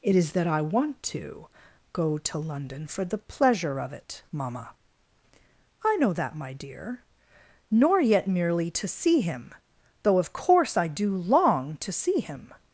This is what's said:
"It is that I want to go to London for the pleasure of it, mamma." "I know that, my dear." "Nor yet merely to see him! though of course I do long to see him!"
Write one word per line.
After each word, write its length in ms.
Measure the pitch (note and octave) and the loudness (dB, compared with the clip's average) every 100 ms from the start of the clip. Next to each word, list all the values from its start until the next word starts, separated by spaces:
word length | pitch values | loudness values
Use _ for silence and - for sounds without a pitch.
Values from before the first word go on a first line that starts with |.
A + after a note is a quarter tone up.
"It 140 | G#3 | 4
is 180 | F#3 D#3+ | 4 4
that 160 | F#3 E3+ | 0 0
I 140 | D#3 | 0
want 400 | D3+ G#3+ D4+ C4+ | 0 0 -2 -6
to 440 | - - C#2+ - D#3+ _ - _ _ | -10 -10 -10 -16 -20 _ -20 _ _
go 260 | - D#3+ D3+ | -4 -2 -2
to 200 | - D#3 | -4 -6
London 480 | D#3+ C#3+ C#3 C#3 D#3 | -6 -6 -8 -10 -10
for 180 | - | -6
the 140 | F3+ G#3 | -4 -6
pleasure 640 | - - C4 G#3+ E3 C3+ | -8 2 4 4 -2 -4
of 120 | B2+ | -6
it, 320 | D3 - - _ | -12 -16 -18 _
mamma." 420 | D3+ B2+ B2 B2 _ _ _ _ _ _ _ _ _ _ _ | -6 -6 -8 -12 _ _ _ _ _ _ _ _ _ _ _
"I 120 | G#4+ G#4 | -2 2
know 160 | A#3+ | 0
that, 220 | E3 C#3 D#3 | 0 -4 -6
my 180 | C3+ | -12
dear." 480 | C3+ C#3 C3+ G#3 B3 _ _ _ _ _ _ _ | -12 -12 -12 -10 -12 _ _ _ _ _ _ _
"Nor 300 | G#3+ D4 F#4+ | 4 6 4
yet 260 | B3 G3 F#3+ | 4 4 2
merely 420 | F3+ E3+ E3+ E3+ | 0 2 0 -2
to 160 | - G3 | -4 -8
see 320 | - E4+ E4 | -2 2 2
him! 340 | F3 B2 C3 - _ _ _ _ | 0 -6 -12 -20 _ _ _ _
though 160 | - F#3+ | 2 4
of 140 | F3 | 2
course 440 | - - F4+ D4+ - | -4 4 4 6 0
I 100 | E3 | -2
do 280 | D3 G#3 F#3+ | -2 -2 -2
long 600 | F3 C#4+ F4 D3 C3+ D3+ | 2 4 4 2 -4 -8
to 140 | - | -8
see 280 | - - F#4+ | -4 -2 -2
him!" 340 | - C3+ - - _ | -4 -12 -16 -20 _